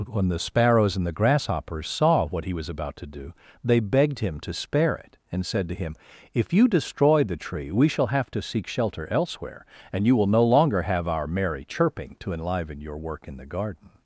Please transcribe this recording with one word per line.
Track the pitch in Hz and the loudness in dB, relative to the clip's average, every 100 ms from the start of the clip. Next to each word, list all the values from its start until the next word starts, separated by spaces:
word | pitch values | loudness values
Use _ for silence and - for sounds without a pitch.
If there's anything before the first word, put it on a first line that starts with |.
| 98 | -4
when | 104 92 | 0 0
the | 85 | 0
sparrows | - - 120 117 104 92 | 0 2 4 6 4 0
and | |
the | 87 | -4
grasshoppers | 80 113 143 - 80 - 80 76 | 0 2 2 0 -4 -4 -8 -8
saw | - 156 156 78 | 0 2 2 0
what | 85 | -4
he | 82 | -4
was | 85 80 | -6 -6
about | 78 73 - | -6 -8 -8
to | |
do, | 73 73 69 - - _ | -14 -12 -14 -16 -20 _
they | 120 120 | 2 2
begged | 104 131 151 131 | 4 2 2 0
him | 92 76 | -4 -4
to | - | -8
spare | 87 - 143 160 | -10 -2 0 0
it, | 95 - _ _ | -2 -10 _ _
and | 92 | -6
said | 92 104 85 | -2 -2 -4
to | |
him, | 82 82 78 - - - | -4 -6 -8 -18 -20 -4
"If | 127 - | -2 2
you | 180 247 | 4 6
destroy | 180 - - 143 156 | 4 0 2 4 6
the | 113 82 | 2 -2
tree | - 85 71 | -6 -6 -2
we | 101 151 | 2 4
shall | - 120 | 4 0
have | 139 127 | 0 -2
to | 110 | -6
seek | - 113 - | -4 -4 -4
shelter | - 110 - 78 | -2 -2 -4 -4
elsewhere, | 123 175 - 65 - - - - | -2 -2 -6 -12 -12 -20 -20 -8
and | 98 | 0
you | 107 | 4
will | 127 98 | 4 4
no | 110 | 4
longer | 117 127 160 98 | 6 6 4 0
have | 85 90 85 | 0 -2 0
our | 80 76 | -4 -2
merry | 92 95 71 | -2 -2 -4
chirping | 69 - 165 - 71 - | -8 -2 0 -2 -12 -10
to | - | -8
enliven | 82 85 92 80 73 | -6 -4 -4 -4 -10
your | 76 76 | -10 -8
work | 80 76 - | -8 -10 -12
in | 65 | -14
the | |
garden." | 67 85 107 90 101 _ | -8 -6 -6 -8 -18 _